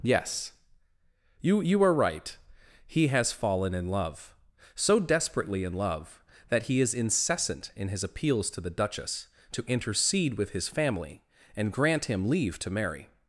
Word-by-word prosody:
"Yes, - - 0 0.9
you 200 +5 +4
you 195 +3 +3
are 185 -2 +7
right; 85 - 0 0.5
he 160 -2 +3
has 120 -3 +3
fallen 95 -1 -1
in 90 0 -4
love, 95 -7 -4 0.4
so 205 +3 +5
desperately 155 - 0
in 90 -1 -5
love 90 -5 -5 0.2
that 120 -1 +2
he 130 +2 +1
is 125 -1 +3
incessant 115 -3 +1
in 100 0 -6
his 100 -1 -3
appeals 135 -10 0
to - - -10
the 90 0 -7
Duchess 105 +4 -3 0.2
to - - -5
intercede 125 - +2
with 100 -1 -2
his 95 -4 -3
family - - -3 0.3
and 105 0 -2
grant 150 +7 +2
him 100 +3 -1
leave 165 0 0
to - - -5
marry." 105 +2 -4
110 Hz, 160 wpm, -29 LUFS, 95-150 Hz, 0.9 s, are